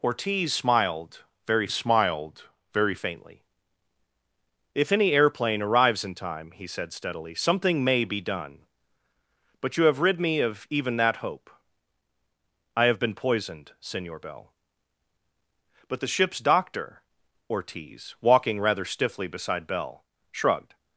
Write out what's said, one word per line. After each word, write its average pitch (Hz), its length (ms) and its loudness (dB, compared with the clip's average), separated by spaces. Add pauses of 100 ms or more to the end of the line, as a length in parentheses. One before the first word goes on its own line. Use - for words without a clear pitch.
Ortiz 175 480 -2
smiled 95 720 0 (220)
very 110 260 2
smiled 90 760 0 (240)
very 104 240 0
faintly. - 500 -10 (1300)
"If 143 180 0
any 202 200 4
airplane 135 480 4
arrives 113 420 4
in 92 120 -8
time," 80 380 -10
he 90 140 -16
said 85 280 -8
steadily, 85 400 -10
"something 175 500 0
may 127 220 2
be 104 160 -6
done. 85 440 -8 (920)
But 131 160 -4
you 165 80 4
have 143 160 6
rid 180 180 2
me 160 220 0
of 113 300 -2
even 127 260 -2
that 117 220 2
hope. 80 320 -10 (1200)
I 120 120 4
have 117 120 2
been 110 160 -2
poisoned, 95 640 -4
Senor 85 400 -10
Bell." 73 360 -16 (1300)
"But 127 120 -6
the 135 60 -4
ship's - 320 0
doctor..." 139 640 0 (480)
Ortiz, 85 720 -8
walking 117 360 4
rather 101 280 0
stiffly 101 420 -4
beside 87 380 -4
Bell, 80 400 -6 (260)
shrugged. 87 440 -2 (200)